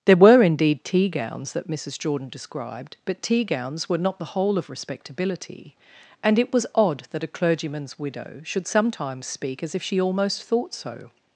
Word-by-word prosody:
There 195 -2 +9
were 220 +7 +12
indeed 155 - +3
tea 190 +2 +2
gowns 140 -4 -6
that - - -6
Missus 145 -3 -6
Jordan 140 -4 -4
described, - - -10
but 190 -1 -5
tea 235 +1 +2
gowns 150 - -4
were 175 -2 0
not 190 +2 -1
the 170 -5 -10
whole 195 +1 +1
of 175 - -3
respectability, 140 +6 -8 0.5
and 215 +1 +5
it 245 +2 +1
was 245 -3 +2
odd 180 - +3
that 155 0 -6
a 160 - -7
clergyman's 155 -6 -2
widow 140 -1 -9
should 180 +2 -4
sometimes 150 - -1
speak 130 -2 -6
as 165 +2 -6
if 185 - -4
she 190 -2 0
almost 195 +1 0
thought 240 +10 -1
so. - - -10
170 Hz, 185 wpm, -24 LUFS, 145-195 Hz, 0.5 s, were